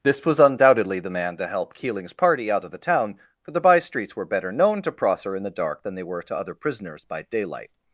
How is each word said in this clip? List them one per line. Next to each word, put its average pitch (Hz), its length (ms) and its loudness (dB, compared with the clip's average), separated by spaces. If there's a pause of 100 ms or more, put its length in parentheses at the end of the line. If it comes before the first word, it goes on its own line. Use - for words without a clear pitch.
This 139 220 2
was 156 140 2
undoubtedly 113 600 6
the 92 120 -8
man 87 260 -4
to 90 100 -4
help 92 280 -6
Keeling's 101 380 -8
party 143 360 0
out 98 160 0
of 85 60 -16
the 90 80 -16
town, 117 380 -2 (260)
for - 80 -20
the 165 100 -4
by 180 160 6
streets 123 380 -6
were 98 100 -6
better 92 260 -4
known 196 300 2
to 165 100 -4
Prosser 98 440 -2
in 95 80 -6
the 101 80 -8
dark 80 320 -6
than 98 120 -10
they 92 100 -8
were 87 180 -8
to - 140 -10
other 92 180 -8
prisoners 104 500 -10
by 80 200 -12
daylight. 82 460 -8 (240)